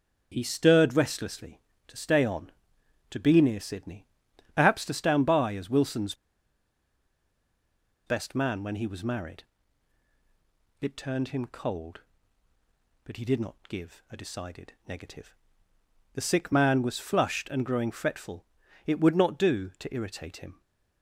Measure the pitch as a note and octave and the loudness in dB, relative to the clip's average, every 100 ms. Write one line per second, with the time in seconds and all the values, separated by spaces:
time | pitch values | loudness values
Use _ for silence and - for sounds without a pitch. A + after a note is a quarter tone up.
0 | _ _ _ B2 A#2+ - D#3+ E3 D#3+ C3+ | _ _ _ -8 -6 4 8 8 6 4
1 | C3 - G#2 - - - _ _ - - | 0 -2 -8 -10 -16 -20 _ _ -20 -16
2 | - D#3 A#2+ F2 - _ _ _ _ _ | 2 4 4 -2 -8 _ _ _ _ _
3 | _ A2 C#3+ E3 C#3 G#2+ - F#2+ - E2 | _ 0 6 8 6 2 -8 -10 -10 -16
4 | _ _ _ _ _ - E3 A3 - C#3+ | _ _ _ _ _ 4 4 4 -6 -2
5 | E3 D3 C3+ E3 A#2 G2+ F2+ C3+ C#3+ A#2+ | 2 2 4 2 2 -4 0 0 2 -2
6 | G2+ - _ _ _ _ _ _ _ _ | -6 -8 _ _ _ _ _ _ _ _
7 | _ _ _ _ _ _ _ _ _ _ | _ _ _ _ _ _ _ _ _ _
8 | _ A#2 - C3 C3+ G2+ G2+ G#2 A2 F#2+ | _ -4 -2 -4 -2 -4 -6 -6 -6 -6
9 | A2+ A#2+ E2 F2 _ _ _ _ _ _ | -6 -6 -8 -14 _ _ _ _ _ _
10 | _ _ _ _ _ _ _ _ C#3+ - | _ _ _ _ _ _ _ _ -8 -8
11 | C#3 C3 B2+ C#3 A#2+ - A#2+ F2+ E2 - | -6 -4 -2 -4 -6 -6 -6 -6 -10 -16
12 | _ _ _ _ _ _ _ _ _ _ | _ _ _ _ _ _ _ _ _ _
13 | - G#2+ A#2 B2+ G#2+ - - G2+ E2+ - | -16 -10 0 0 0 -8 -12 -10 -10 -20
14 | _ F2 - - F2+ F2+ F2 _ - F#2 | _ -16 -12 -10 -12 -14 -20 _ -14 -12
15 | - - - _ _ _ _ _ _ _ | -12 -18 -20 _ _ _ _ _ _ _
16 | _ - - F3+ - C#3 C#3 C3+ A#2+ - | _ -8 0 -2 2 4 4 4 0 -6
17 | - G3 A#2 - - C#3 B2 B2 A#2 - | -2 0 0 -2 -6 -6 -2 -2 -2 -4
18 | D#3 - - E2+ _ _ _ - - D3+ | -6 -6 -14 -14 _ _ _ -10 -4 4
19 | D#3+ E3+ F3+ D#3 F#3+ A2 F#2 - - B2+ | 4 6 2 2 0 0 -6 -12 -10 -6
20 | G#2 - E2 - F2+ - _ _ _ _ | -8 -10 -14 -14 -18 -18 _ _ _ _